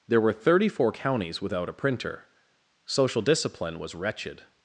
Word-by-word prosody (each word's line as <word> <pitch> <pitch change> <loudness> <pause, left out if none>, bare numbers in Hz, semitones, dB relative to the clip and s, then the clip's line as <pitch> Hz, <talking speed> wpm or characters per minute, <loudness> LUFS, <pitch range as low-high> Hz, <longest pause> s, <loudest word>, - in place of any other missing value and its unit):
There 115 -1 +5
were 110 0 +3
thirty 170 - +4
four 200 - +2
counties 100 -12 -3
without 95 -3 -3
a - - -7
printer. 135 -4 -3 0.6
Social 130 -4 +2
discipline 80 -5 0
was - - -9
wretched. - - -6
115 Hz, 155 wpm, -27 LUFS, 95-135 Hz, 0.6 s, There